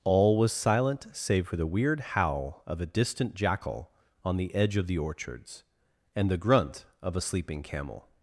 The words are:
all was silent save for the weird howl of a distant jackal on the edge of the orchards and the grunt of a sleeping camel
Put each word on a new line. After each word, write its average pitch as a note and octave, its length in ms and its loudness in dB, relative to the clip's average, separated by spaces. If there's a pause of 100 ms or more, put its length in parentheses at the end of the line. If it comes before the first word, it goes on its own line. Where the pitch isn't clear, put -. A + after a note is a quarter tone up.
all G2+ 340 6
was A2+ 140 4
silent C3 600 0
save F#2+ 340 0
for F2 100 -4
the D#2+ 100 0
weird C3 320 0
howl C#2+ 640 -2
of E2 160 -6
a F2 40 -2
distant A2 500 -2
jackal F#2 560 -2 (320)
on F#2 140 0
the F#2 180 -2
edge G2+ 220 2
of F#2 100 0
the F2+ 100 0
orchards - 680 -6 (520)
and G2+ 140 2
the F#2 80 2
grunt F2+ 500 2 (160)
of F2 140 -4
a F2+ 60 0
sleeping D#2+ 420 -4
camel C#2 460 -10 (140)